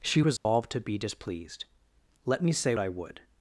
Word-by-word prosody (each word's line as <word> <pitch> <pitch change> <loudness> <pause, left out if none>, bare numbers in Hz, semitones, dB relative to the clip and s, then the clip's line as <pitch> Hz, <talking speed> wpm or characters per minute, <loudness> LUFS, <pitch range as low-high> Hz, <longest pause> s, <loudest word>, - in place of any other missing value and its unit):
She 155 -2 +5
resolved 115 -5 +2
to 125 - -1
be 105 -1 -4
displeased, 85 -5 -7 0.6
let 130 +6 +1
me 170 -1 +4
say 130 -5 +2
I 95 -2 0
would. 90 -2 -10
115 Hz, 175 wpm, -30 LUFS, 95-130 Hz, 0.6 s, She